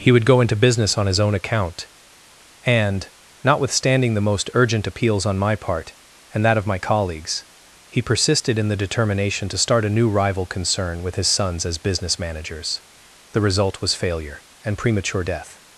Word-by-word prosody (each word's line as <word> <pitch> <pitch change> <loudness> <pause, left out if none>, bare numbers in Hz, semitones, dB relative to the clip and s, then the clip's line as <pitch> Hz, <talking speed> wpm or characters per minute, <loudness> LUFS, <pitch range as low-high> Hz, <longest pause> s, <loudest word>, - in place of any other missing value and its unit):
He 130 - +6
would 120 -2 +6
go 125 -1 +7
into 120 -1 +2
business 115 -3 +4
on 105 - +1
his 95 0 +2
own 105 -1 +2
account, 100 -4 -3 0.8
and, 105 -6 +2 0.4
notwithstanding 130 -4 +3
the 105 0 0
most 100 -4 -1
urgent 115 -4 +3
appeals 100 +1 0
on 100 -1 -1
my 105 +2 +1
part, - - -6 0.4
and 110 - -1
that 115 0 +5
of 105 - -1
my 95 -3 -2
colleagues, 90 -6 -2 0.4
he 125 - -2
persisted 125 +2 +2
in 110 -1 0
the 105 -1 -2
determination 100 -1 -1
to 95 - -4
start 115 +3 +3
a 105 - -1
new 115 +2 +3
rival 100 -2 0
concern 90 -2 -2
with 90 0 -7
his 95 -2 +1
sons 90 -3 +1
as 85 -1 -3
business 90 0 -1
managers. 80 -1 -6 0.5
The 115 - +1
result 100 -1 +1
was 100 -4 +2
failure 80 -5 -5 0.2
and 105 - -2
premature 105 -4 -1
death. - - -7
100 Hz, 180 wpm, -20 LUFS, 95-110 Hz, 0.8 s, go